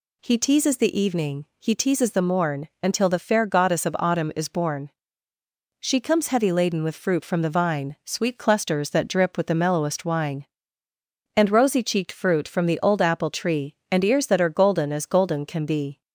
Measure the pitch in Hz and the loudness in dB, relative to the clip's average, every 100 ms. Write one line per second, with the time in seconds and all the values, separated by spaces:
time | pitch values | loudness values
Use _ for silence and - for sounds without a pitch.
0 | _ _ - 233 - 294 294 - 226 202 | _ _ -2 0 4 2 2 2 0 2
1 | 202 170 147 139 151 _ - 214 277 277 | 0 0 -4 -6 -12 _ -4 0 0 0
2 | 233 196 180 185 160 143 156 _ 185 202 | 0 0 0 0 -2 -4 -10 _ -4 0
3 | 190 175 - 220 214 185 185 165 165 156 | 0 0 0 0 2 2 2 0 -2 -2
4 | 170 170 156 - 156 180 170 143 143 _ | 0 0 -2 -4 -6 -4 -4 -4 -10 _
5 | _ _ _ _ _ _ _ _ - 262 | _ _ _ _ _ _ _ _ -2 -2
6 | - 320 - 254 208 175 180 160 156 - | 2 0 2 0 2 2 0 0 -4 -4
7 | - 175 - 170 160 170 175 151 139 147 | -2 -2 -2 -2 0 0 0 -2 -6 -12
8 | - - 233 247 - 214 - 151 147 165 | -12 -4 -4 -2 0 0 0 -4 0 -2
9 | - 185 185 - - 165 175 175 147 - | 0 0 0 0 -2 0 2 0 -2 -4
10 | 165 165 151 139 - _ _ _ _ _ | -4 -2 -2 -6 -12 _ _ _ _ _
11 | _ _ _ - 208 214 269 262 226 208 | _ _ _ 2 4 4 4 2 0 -4
12 | 180 - 190 160 - - 175 160 202 208 | -4 -4 0 0 0 -2 0 2 2 2
13 | 170 165 156 - 180 156 139 _ _ 185 | 0 0 -4 -4 -2 -2 -4 _ _ 0
14 | 196 277 269 185 170 156 196 175 147 147 | 2 0 2 2 2 4 2 2 -2 -4
15 | - 185 190 147 147 165 151 151 143 147 | 0 0 2 -2 -4 -6 -2 -2 -4 -10
16 | _ | _